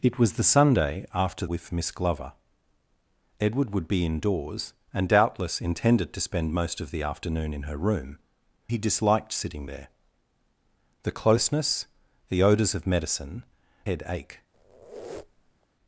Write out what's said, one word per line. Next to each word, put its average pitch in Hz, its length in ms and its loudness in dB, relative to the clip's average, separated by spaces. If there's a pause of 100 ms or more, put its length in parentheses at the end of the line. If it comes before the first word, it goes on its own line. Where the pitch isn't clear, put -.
It 123 160 2
was 113 160 4
the - 100 -2
Sunday 95 680 4
after 92 320 -2
with 85 260 -6
Miss 85 200 -2
Glover; 78 420 -4 (1040)
Edward 110 320 0
would 92 160 -2
be 92 160 2
indoors 80 720 -2 (220)
and 95 120 0
doubtless 101 540 2
intended 92 520 2
to 95 80 -10
spend 80 340 -2
most 85 260 -2
of 76 80 -8
the 76 140 -6
afternoon 78 500 -4
in 71 100 -8
her 73 140 -8
room, 76 400 -2 (500)
he 117 100 -2
disliked 107 560 0
sitting 73 360 -8
there; 69 240 -14 (1120)
the - 80 -2
closeness, - 760 0 (440)
the 92 120 2
odours 104 320 4
of 87 100 -6
medicine, 85 600 -2 (440)
head 85 180 -4
ache. 85 340 -8 (1500)